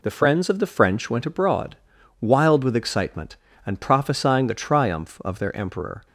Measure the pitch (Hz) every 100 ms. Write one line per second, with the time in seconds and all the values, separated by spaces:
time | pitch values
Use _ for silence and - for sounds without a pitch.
0 | 107 - 147 160 180 196 208 - 98 101
1 | - 117 151 170 190 98 - - _ _
2 | _ _ 110 135 156 147 131 117 - 104
3 | 87 - 78 - _ _ - 98 - 135
4 | 139 139 139 131 127 113 - 147 120 80
5 | 82 - - 90 98 101 95 92 - 107
6 | -